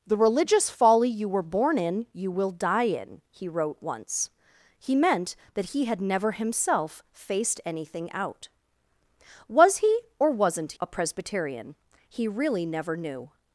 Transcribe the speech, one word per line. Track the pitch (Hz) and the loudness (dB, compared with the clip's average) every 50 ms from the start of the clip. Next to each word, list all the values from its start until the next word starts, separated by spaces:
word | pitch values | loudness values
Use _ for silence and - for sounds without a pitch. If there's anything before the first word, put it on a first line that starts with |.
| _ | _
"The | - 214 | 0 2
religious | 202 220 220 226 285 339 311 427 415 - - | 4 4 4 4 2 4 4 4 2 2 0
folly | - - 247 220 226 233 240 254 | 0 4 6 6 6 6 4 0
you | 233 208 214 202 | -2 -4 -4 -2
were | 185 196 175 | -2 -2 -2
born | 160 170 196 247 302 330 | -2 0 0 2 2 2
in | 233 170 170 180 214 233 _ | 0 0 0 -2 -4 -6 _
you | _ 175 190 190 | _ -8 -6 -4
will | 175 185 196 190 | -2 -2 -2 -2
die | 180 170 190 175 - 226 240 | -2 -2 -2 0 2 2 2
in." | 220 170 120 98 - 98 - _ _ | 0 -2 -4 -6 -12 -18 -20 _ _
he | _ - 190 | _ -12 -10
wrote | 175 160 170 156 151 143 _ | -6 -2 -2 -2 -2 -4 _
once: | - 160 127 110 - - - - - - _ _ _ _ _ _ _ _ _ | -8 -8 -8 -8 -8 -8 -6 -6 -6 -8 _ _ _ _ _ _ _ _ _
he | _ - - 262 | _ -4 0 2
meant | 269 311 - 269 175 180 - - _ _ _ _ | 4 4 4 2 0 -2 -8 -10 _ _ _ _
that | 208 190 - | -6 -6 -4
he | - 277 277 | -2 -4 -2
had | 226 233 180 | -2 -2 -2
never | 196 190 190 190 202 220 | -2 -2 0 0 0 -2
himself | 202 - 220 226 233 - - 370 311 190 156 160 - - _ _ | -2 -2 -4 -4 -2 -2 0 0 0 0 -2 -4 -10 -18 _ _
faced | _ - - - 202 190 226 - - - - | _ -20 -8 -4 -2 -2 -2 -2 -4 -6 -6
anything | 170 165 160 160 - - 170 165 180 - | -8 -8 -8 -10 -8 -10 -10 -10 -8 -6
out. | 190 196 151 - _ - - _ _ _ _ _ _ _ _ _ _ _ _ _ _ _ - - - - - | -6 -6 -8 -8 _ -20 -20 _ _ _ _ _ _ _ _ _ _ _ _ _ _ _ -20 -20 -20 -18 -2
"Was | 220 285 339 392 392 | 6 8 8 8 6
he, | - - 427 440 480 480 _ _ | 2 2 2 2 2 -2 _ _
or | _ 285 311 | _ 2 2
wasn't | 269 208 202 180 165 170 156 151 - - | 4 2 2 2 2 -2 -8 -8 -6 -8
a | - | -8
Presbyterian? | - - - 170 160 - - 180 - 208 196 160 143 135 117 107 131 151 _ _ _ _ _ _ _ | -8 -4 -4 -4 -4 -4 -8 -10 -6 -6 -4 -4 -4 -6 -8 -12 -14 -18 _ _ _ _ _ _ _
He | - - 233 | -6 -4 -4
really | 220 196 220 285 311 240 180 170 | -4 -2 -2 -2 0 0 -2 -2
never | 165 160 160 151 165 160 | -2 -4 -4 -4 -4 -6
knew. | 170 165 151 135 127 123 151 _ _ _ _ | -4 -6 -8 -8 -8 -12 -14 _ _ _ _